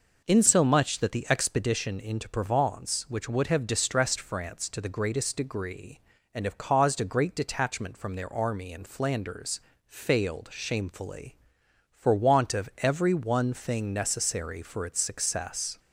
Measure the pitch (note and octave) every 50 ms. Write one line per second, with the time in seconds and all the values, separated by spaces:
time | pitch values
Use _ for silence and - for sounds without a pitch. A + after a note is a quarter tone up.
0 | _ _ _ _ _ - F#3 A3+ G#3 - - F#3 D3+ B2+ C#3 D3 C3+ - - -
1 | - - - A#2+ - - C3+ - - - - A#2 G#2 A#2+ A#2 - - A2 G2 F#2+
2 | F#2+ A2 A2 A2 - - - A#2 G2 G2 A#2+ C3+ C#3+ A2+ G2 - B2+ - - -
3 | - - A#2 A2 - - A#2 B2 C#3 - E3+ D3+ B2 G#2 A#2 - - - - C3
4 | C3 - - - - - G#2+ F#2 E2+ E2 - - - - - A#2 G2 G2 G2+ -
5 | G#2+ G#2+ A2+ C3+ - - - - C3+ C3 - G#2 F#2 F2+ F#2 G2 G2 - - _
6 | _ _ _ _ _ _ _ A#2 G2+ G2 - - - - C#3 C3+ C#3 C#3+ C3+ -
7 | A2+ F#2 - B2 C#3+ F3+ - - C3+ - - - C3 B2 - - A2 F2 - -
8 | - G2+ F#2 F#2 F#2 - - A2+ A2+ A2+ A2 F#2+ F#2 F2+ E2 E2+ F#2 - - -
9 | C3+ C#3 C#3 A2+ F#2+ F2 - - - - - - _ _ _ _ _ _ - -
10 | - - C#3 A#2 G2+ F2+ D#2+ - - - - - - - B2 G#2+ G2+ F2+ - -
11 | G2 F#2+ G2 G2 - - _ _ _ _ _ _ _ _ _ _ _ _ _ _
12 | - C3 A2 G2+ A2 C3 C#3 C3+ B2 - - G#2 G2 - _ - - C3 C#3+ D#3+
13 | F3 F3+ F#3 D#3+ A#2 A2 A#2+ B2 B2 B2 B2 - - - A#2+ A2+ G#2+ G#2 G2 G#2
14 | G2 - - A#2 - - - F#2+ E2 E2+ F2+ F2 E2+ - - G#2+ F2 E2+ - -
15 | - - - - - - - E2+ E2+ G2 - - - - - _ _ _